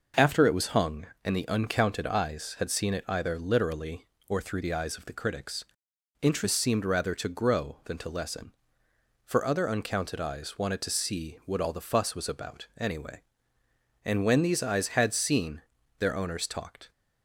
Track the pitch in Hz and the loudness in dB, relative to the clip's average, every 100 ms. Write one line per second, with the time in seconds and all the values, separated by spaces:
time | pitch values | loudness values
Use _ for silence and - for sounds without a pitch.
0 | _ - 139 - 131 87 - 117 82 76 | _ 4 4 8 6 6 2 2 2 -4
1 | 78 - - 92 - 104 110 - 110 - | -12 -8 -2 -2 0 0 2 2 2 2
2 | - 107 80 78 - - - - 101 95 | 0 0 0 -6 -10 -6 -2 0 0 0
3 | - 92 87 82 85 120 90 78 78 82 | -2 -2 0 -2 2 2 2 -2 -6 -8
4 | _ _ _ 98 - 95 87 82 80 - | _ _ _ -2 0 -2 0 -2 -2 -6
5 | - - 113 82 - - - _ _ _ | -12 -4 -4 -4 -10 -10 -12 _ _ _
6 | _ _ 147 - 101 - 127 110 98 90 | _ _ 0 2 0 0 2 2 2 2
7 | 92 85 98 87 120 104 73 - - 87 | 2 -2 -4 0 2 2 -2 -10 -10 -8
8 | - 85 80 - - _ _ _ _ _ | -6 -6 -6 -8 -12 _ _ _ _ _
9 | _ _ _ - 127 156 156 107 - 101 | _ _ _ 0 2 0 0 -2 0 -2
10 | 87 95 78 71 73 - 98 95 - - | -2 -4 -4 -4 -10 -4 -2 -2 -2 -2
11 | - 92 80 - - 95 82 85 - 113 | -2 -4 -6 -12 -4 -2 0 -4 2 2
12 | - - - 76 - - - - 113 80 | 2 -4 -6 -6 -10 -12 -20 -4 -4 -4
13 | - - _ _ _ _ _ _ _ _ | -8 -14 _ _ _ _ _ _ _ _
14 | - 104 101 131 175 175 - 101 - - | 0 2 6 6 4 0 2 0 2 2
15 | 113 - - 143 80 73 _ _ _ _ | 2 2 2 2 0 -8 _ _ _ _
16 | 98 76 92 85 - - - - - _ | 0 0 -2 -4 -4 -6 -8 -18 -20 _
17 | _ _ | _ _